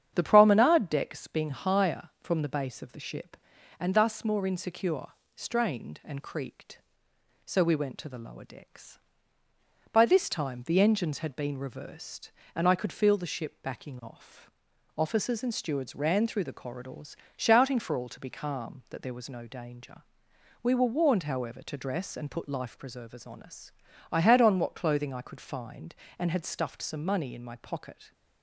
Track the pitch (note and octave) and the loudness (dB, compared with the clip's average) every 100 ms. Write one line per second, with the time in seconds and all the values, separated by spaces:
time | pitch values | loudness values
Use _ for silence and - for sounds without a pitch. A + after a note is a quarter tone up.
0 | _ - E3 G#3+ G#3+ G3+ C4+ E4+ F#3+ D3 | _ -4 8 8 10 8 6 4 2 -2
1 | - - - D#3+ D#3 C3+ F#3+ G3 F#3+ B2+ | -2 -8 -6 -4 -4 -4 0 2 2 0
2 | - _ - E3 C#3+ C#3+ C3+ - B2 - | -10 _ -2 -2 0 -2 -4 -8 -14 -12
3 | - D3 - - _ _ - - F3+ G3 | -10 -10 -10 -20 _ _ -20 -6 2 4
4 | A3 - A3 G#3+ F#3+ F#3 - - F#3 D3+ | 2 0 -2 -2 -2 -2 -6 -4 -4 -4
5 | - _ _ - - A#3 A3 B2+ C#3+ D3+ | -8 _ _ -16 -4 0 0 -2 -8 -14
6 | - C#3+ - E3 C3 - - - _ _ | -10 -10 -6 -6 -6 -10 -20 -20 _ _
7 | _ _ _ _ - - E3+ D3+ C#3 - | _ _ _ _ -2 2 4 2 0 -6
8 | - B2 A#2 A#2 A2+ - - - - - | -12 -10 -12 -14 -16 -18 -20 -20 -20 -20
9 | _ _ _ _ _ _ _ _ _ A3 | _ _ _ _ _ _ _ _ _ 4
10 | A3+ F4+ - - C#3 B2 B2 F3 G#3 G#3+ | 6 6 4 -2 -2 -4 0 4 6 4
11 | D#3+ C#3+ D#3+ - C#3+ C3+ C3+ A#2+ C#3 D#3+ | 0 -2 -6 -4 -4 -4 -6 -8 -12 -14
12 | - - - _ - - F3 F3+ F#3 - | -16 -16 -18 _ -10 2 4 4 0 4
13 | G#3 G#3 F3+ - D#3 _ C3+ B2 D3 B2+ | 4 4 0 -6 -8 _ -8 -8 -10 -12
14 | A#2 - - - - _ _ _ _ - | -12 -16 -20 -20 -20 _ _ _ _ -4
15 | D#3 A3 - A#3 B3+ - - C#3+ C3 C3+ | 0 0 0 -2 -4 -4 -4 -4 -4 -2
16 | D3+ G3 A3 G#3+ C#3+ A2 B2 B2 B2+ C#3 | 0 2 0 -2 -4 -8 -12 -10 -12 -12
17 | D3 - - - - A3+ C4 C4 - C#3 | -16 -20 -20 -4 6 6 6 0 0 -2
18 | B2 - B2+ - D3 C#3 A#2 B2+ - - | -2 -8 -10 -6 -4 -4 -6 -12 -12 -8
19 | C3 B2 A#2+ B2 A#2+ B2+ A#2+ B2 A#2+ - | -8 -8 -10 -12 -10 -10 -12 -14 -16 -20
20 | _ _ _ _ _ _ A#3+ B3+ B3 C4 | _ _ _ _ _ _ 0 2 2 4
21 | D#4+ G#3+ D3+ C3 A#2+ A#2 - C3+ C3+ C3+ | 4 4 0 -4 -4 -8 -10 -6 -4 -4
22 | F#3+ - C#3+ - - C3+ B2 - C3+ B2 | -6 -8 -6 -6 -4 -6 -6 -8 -12 -12
23 | A#2 B2 B2 A#2 - - - _ _ - | -12 -14 -14 -14 -16 -18 -20 _ _ -20
24 | - E3 F3 B3 A3+ F#3 D#3+ - E3 D3 | -4 2 6 8 6 4 0 0 0 0
25 | C#3+ B2+ - C#3 - C3 A#2 A2 D#3+ - | -2 -6 -10 -16 -8 -8 -8 -12 -14 -16
26 | - - F3 E3+ - - D3+ - - D3+ | -20 -4 -2 -2 -4 -4 -4 -4 -10 -6
27 | E3 G3 C3+ A#2+ B2 A#2+ - E3 - - | -2 -2 -2 -8 -10 -12 -8 -8 -8 -18
28 | - _ _ _ | -20 _ _ _